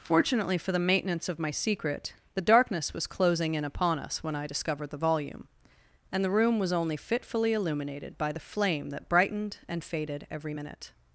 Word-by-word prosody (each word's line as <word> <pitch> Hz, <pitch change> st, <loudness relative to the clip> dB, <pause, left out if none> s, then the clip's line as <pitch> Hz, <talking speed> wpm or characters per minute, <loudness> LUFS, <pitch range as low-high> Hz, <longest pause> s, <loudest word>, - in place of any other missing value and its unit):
Fortunately 185 Hz, +3 st, +3 dB
for 190 Hz, -, -3 dB
the 180 Hz, -, +2 dB
maintenance 180 Hz, -1 st, +2 dB
of 170 Hz, -, -4 dB
my 155 Hz, -2 st, -1 dB
secret, 160 Hz, -5 st, -2 dB, 0.2 s
the 190 Hz, -, -1 dB
darkness 215 Hz, -, +5 dB
was 165 Hz, -, -2 dB
closing 170 Hz, -3 st, +2 dB
in 150 Hz, -1 st, -1 dB
upon 165 Hz, +1 st, 0 dB
us -, -, -5 dB
when 155 Hz, -1 st, -3 dB
I 145 Hz, 0 st, -4 dB
discovered 150 Hz, 0 st, -3 dB
the 150 Hz, -, -7 dB
volume, 160 Hz, -1 st, -1 dB, 0.6 s
and 190 Hz, +1 st, +1 dB
the 190 Hz, -, +1 dB
room 225 Hz, +2 st, +4 dB
was 185 Hz, -2 st, 0 dB
only 165 Hz, -3 st, 0 dB
fitfully 225 Hz, -, -1 dB
illuminated 145 Hz, -9 st, -3 dB
by 150 Hz, -1 st, -1 dB
the 160 Hz, +2 st, -6 dB
flame 180 Hz, -9 st, -1 dB
that 140 Hz, -, -9 dB
brightened 205 Hz, +4 st, +3 dB
and 170 Hz, -1 st, -5 dB
faded 155 Hz, -3 st, -5 dB
every 155 Hz, 0 st, -6 dB
minute. 150 Hz, 0 st, -10 dB
170 Hz, 190 wpm, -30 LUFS, 150-195 Hz, 0.6 s, darkness